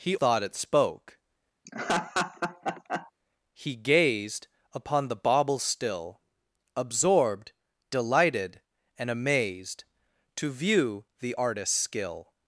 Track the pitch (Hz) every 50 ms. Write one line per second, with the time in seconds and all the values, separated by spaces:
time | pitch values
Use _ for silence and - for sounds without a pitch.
0 | - 180 185 - 139 123 117 110 101 95 - - - _ - 147 127 90 76 -
1 | _ - - _ _ _ _ _ _ _ _ _ _ - - - - - - -
2 | - - - 185 175 - - - 180 175 - - _ - - - _ - - -
3 | - - _ _ _ _ _ _ _ _ _ - - 147 127 113 110 135 147 170
4 | 170 139 113 104 101 107 - - - _ _ _ _ _ _ 131 _ - 147 143
5 | 139 127 117 101 - 120 123 143 143 143 139 120 - - - _ 131 113 98 87
6 | 82 87 98 _ _ _ _ _ _ _ _ _ _ _ _ 127 127 120 117 113
7 | - 180 196 175 131 110 101 95 - - _ _ _ _ _ _ _ _ - 131
8 | 117 113 127 151 175 165 131 107 95 90 - - _ _ _ _ _ _ _ -
9 | 123 123 120 117 123 139 143 135 113 101 92 92 92 - - - - _ _ _
10 | _ _ _ _ _ _ _ - 156 147 135 123 160 202 220 190 143 117 104 101
11 | - _ _ _ 123 123 120 - 123 123 110 101 95 - - - - - - 110
12 | 98 87 82 82 85 _ _ _ _